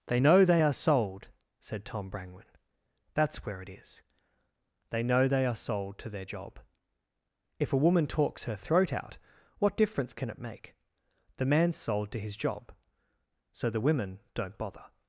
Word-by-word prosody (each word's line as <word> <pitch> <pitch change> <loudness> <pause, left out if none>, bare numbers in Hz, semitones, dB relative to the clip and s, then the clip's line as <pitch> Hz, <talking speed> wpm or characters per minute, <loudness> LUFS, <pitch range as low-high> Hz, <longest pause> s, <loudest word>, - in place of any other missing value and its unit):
"They 120 - +1
know 165 +9 +8
they 170 -3 +5
are 150 -2 +4
sold," 115 - +2 0.3
said 105 -2 -8
Tom 105 -5 -7
Brangwen. 90 -3 -11 0.7
"That's 155 0 0
where 95 -2 -7
it 95 - -14
is. 95 - -10 0.9
They 115 - -1
know 125 +2 +4
they 135 -1 +2
are 125 -2 0
sold 100 -3 -3
to - - -9
their 100 -3 -8
job. 95 - -11 1.0
If - - -1
a 135 +1 +2
woman 170 -1 +5
talks 150 0 -1
her 110 -3 -5
throat 170 - +2
out, - - -6 0.4
what 205 -2 +1
difference 215 - +1
can - - -6
it - - -11
make? - - -12 0.6
The 130 - -1
man's 160 +5 +3
sold 105 -2 -1
to 115 - -5
his 105 -1 -7
job. - - -5 0.8
So 120 - -1
the 110 -1 -3
women 115 -9 0
don't 105 -3 -6
bother. 110 -3 -9
120 Hz, 170 wpm, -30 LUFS, 105-150 Hz, 1.0 s, know